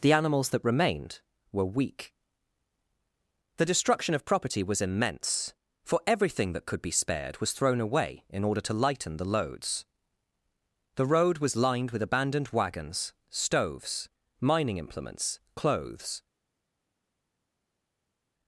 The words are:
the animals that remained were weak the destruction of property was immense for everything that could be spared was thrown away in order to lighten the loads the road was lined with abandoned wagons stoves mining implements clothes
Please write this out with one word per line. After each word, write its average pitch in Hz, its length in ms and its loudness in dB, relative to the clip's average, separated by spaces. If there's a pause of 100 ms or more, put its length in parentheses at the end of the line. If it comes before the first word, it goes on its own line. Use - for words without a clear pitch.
the 143 120 6
animals 151 360 4
that - 160 -2
remained 117 560 0 (300)
were 98 260 0
weak - 360 -4 (1400)
the 165 100 2
destruction 180 480 2
of 139 100 -2
property - 380 0
was 98 180 0
immense 95 720 -2 (300)
for - 240 0
everything 175 460 2
that - 120 -6
could - 160 -4
be 85 100 -6
spared 73 480 -2
was 107 140 -2
thrown 127 260 2
away 110 500 -2
in 98 160 -2
order 104 160 2
to - 120 -4
lighten 110 440 0
the 90 120 -4
loads 85 560 -4 (1080)
the 135 100 2
road 165 340 4
was 139 180 0
lined 123 340 2
with 110 120 -2
abandoned 135 500 0
wagons 90 600 -2 (160)
stoves - 800 -2 (300)
mining 135 380 2
implements 64 600 -8 (160)
clothes 78 640 -2 (2250)